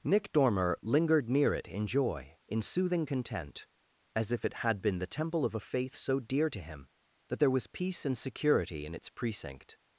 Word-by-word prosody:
Nick 205 +1 +2
Dormer 100 - +3
lingered 150 +2 +3
near 140 +3 +4
it - - -4
in 105 +2 -3
joy, 105 - -1
in 110 +1 -1
soothing 180 - +1
content, 125 - -5 0.5
as 110 0 0
if 120 - 0
it - - -2
had 110 -4 +1
been 100 -4 +1
the 90 - -3
temple 160 - -2
of - - 0
a 110 - -2
faith 130 +5 -3
so 135 -1 0
dear 140 +6 +1
to 100 - -6
him 75 -5 -13 0.4
that - - -3
there 145 -3 +6
was 130 -6 +1
peace 180 - -3
and 130 -3 0
security 120 - +1
in 80 - -8
its 80 - -6
precinct. 105 - -5
125 Hz, 200 wpm, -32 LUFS, 100-150 Hz, 0.5 s, there